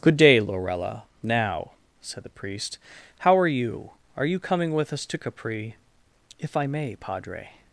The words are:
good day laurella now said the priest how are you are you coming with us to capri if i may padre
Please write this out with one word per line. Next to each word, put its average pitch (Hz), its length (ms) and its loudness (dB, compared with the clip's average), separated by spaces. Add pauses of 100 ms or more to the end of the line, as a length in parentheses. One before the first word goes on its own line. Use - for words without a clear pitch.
good 160 160 6
day 143 240 10
laurella 92 640 -4 (180)
now 110 520 -2 (280)
said - 240 -16
the - 60 -18
priest - 500 -12 (400)
how 185 180 6
are 180 120 4
you 120 420 -4 (240)
are 131 100 -2
you 180 140 -2
coming 170 340 -2
with 151 200 -2
us 143 140 -8
to - 120 -8
capri 110 560 -10 (640)
if - 160 -10
i 143 120 0
may 139 280 -6
padre 92 540 -10 (240)